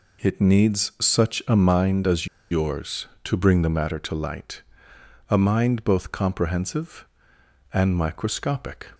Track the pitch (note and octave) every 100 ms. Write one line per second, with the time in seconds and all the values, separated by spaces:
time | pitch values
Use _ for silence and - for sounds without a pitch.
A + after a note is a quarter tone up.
0 | _ _ G2+ - F#2+ G2 G#2+ G2+ - _
1 | - - A2 - - G#2+ F#2 F2+ F#2+ F#2+
2 | F#2+ E2+ - _ _ E2 D#2 C#2+ - -
3 | - _ - G2 G2 F#2 E2 D#2+ D#2 D#2
4 | - D#2 D2+ D2+ - - _ - - -
5 | - - _ G2+ G2 A2 A#2+ A#2+ A2 F#2
6 | - - F#2+ - E2 F2+ F#2+ D3+ E3 -
7 | - _ _ _ _ _ _ F#2+ F#2+ F2+
8 | D#2+ - G#2+ - C#3+ C#3 - - -